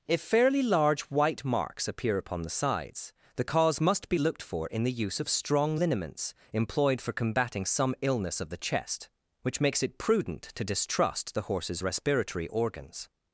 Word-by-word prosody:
If 165 +1 +2
fairly 260 +4 +4
large 155 - +4
white 150 +1 +1
marks 125 -3 -1
appear 110 -5 -1
upon 90 -2 -5
the 80 - -7
sides - - -2 0.2
the - - -1
cause 160 -1 +3
must 185 +5 +2
be 180 - +3
looked 160 0 0
for 80 -1 -5
in 115 +1 -2
the 125 - +1
use 110 -1 -3
of 150 - -4
strong 145 +2 +2
liniments 155 - -1 0.2
employed 120 +4 +1
for - - -4
combating 115 -4 -1
some 130 +6 +2
illness 120 - 0
of - - -6
the - - -8
chest, - - -3 0.3
which 125 - -2
makes 140 -2 +3
it 130 - -3
prudent 220 -5 0
to - - -4
distrust - - 0
the - - -1
horse's 90 0 -4
respiratory 95 - 0
organs. 115 +1 -4
135 Hz, 175 wpm, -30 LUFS, 110-155 Hz, 0.3 s, fairly